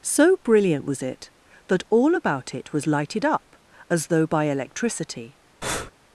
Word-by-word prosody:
So 335 +6 +5
brilliant 200 - +3
was 140 -1 -4
it 130 - -8 0.4
that 185 -2 +1
all 260 +10 +5
about 145 - -2
it 125 - -12
was 150 0 -2
lighted 150 +7 -1
up 300 +1 -1 0.3
as 170 -4 0
though 160 -2 +3
by 155 -1 0
electricity. 140 - -5
160 Hz, 145 wpm, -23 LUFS, 140-225 Hz, 0.4 s, So